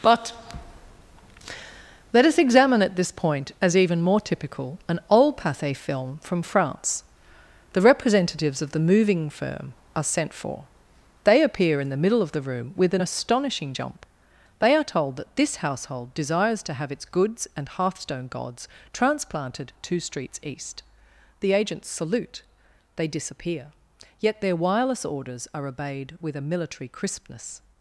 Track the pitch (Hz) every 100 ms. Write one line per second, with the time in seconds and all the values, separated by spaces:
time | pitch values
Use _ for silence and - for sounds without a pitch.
0 | 220 233 - - - - - - - -
1 | - - - - - - - - - -
2 | - 240 302 311 277 247 269 233 185 185
3 | 175 - 165 143 135 - 185 180 185 170
4 | 175 208 - 175 143 - 131 156 - 170
5 | - 214 294 - 165 135 147 135 - 135
6 | 131 147 - 175 165 208 151 - - -
7 | - _ - - - - _ 185 214 277
8 | 254 202 170 147 151 135 147 156 160 208
9 | 208 175 151 - 135 - 135 - _ -
10 | 147 - 156 - - - - _ _ _
11 | _ _ - 247 302 - 175 143 139 135
12 | 180 233 165 151 135 123 120 185 185 185
13 | 180 - - 240 277 - 143 131 131 -
14 | - _ _ _ _ _ 226 302 285 175
15 | 139 131 - - - - 151 131 - 131
16 | 120 - 143 165 214 220 - 135 143 143
17 | - 180 214 226 - - 139 - 185 -
18 | - 131 127 123 123 123 - - - -
19 | 262 302 - 156 131 - 135 _ - 180
20 | - 147 127 - 147 131 - - _ _
21 | _ _ _ _ 196 196 220 - - -
22 | 160 226 165 - _ _ _ _ _ -
23 | 160 156 - - 175 165 143 _ _ _
24 | - _ 214 214 196 170 180 208 262 247
25 | - 143 127 123 - 156 139 131 143 139
26 | 135 160 165 143 139 175 160 - 131 -
27 | 196 - - 120 - - _ _